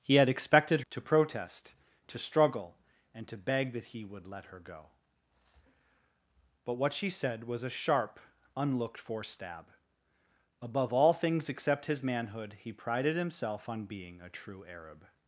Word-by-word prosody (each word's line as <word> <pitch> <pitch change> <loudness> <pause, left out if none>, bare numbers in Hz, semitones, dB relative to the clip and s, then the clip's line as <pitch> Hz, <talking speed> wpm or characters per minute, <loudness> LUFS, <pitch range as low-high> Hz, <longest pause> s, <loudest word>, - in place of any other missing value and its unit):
He 135 - +4
had 140 -2 +9
expected 150 +3 +5
to - - -8
protest, 155 - +1 0.3
to - - -11
struggle, 140 - +2 0.4
and 110 -1 -13
to 115 - -11
beg 135 +6 -1
that 120 -2 -8
he 115 -3 -12
would 100 -3 -15
let 100 0 -13
her 95 - -17
go. 75 -2 -17 1.7
But 120 - -3
what 140 +4 0
she 195 +7 -2
said 130 -11 -4
was 120 +1 -6
a 130 - -4
sharp, - - 0 0.4
unlooked 130 -4 -2
for 110 -2 -7
stab. - - -11 0.9
Above 125 +1 -2
all 150 +7 +7
things 165 -2 -1
except 145 +1 -1
his 150 -3 -2
manhood, 115 -4 -5
he 115 +4 -11
prided 125 - -1
himself 170 -13 -4
on 110 -3 -7
being 90 -4 -13
a 90 0 -17
true 100 +1 -13
Arab. 80 -3 -16
120 Hz, 155 wpm, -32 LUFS, 105-145 Hz, 1.7 s, had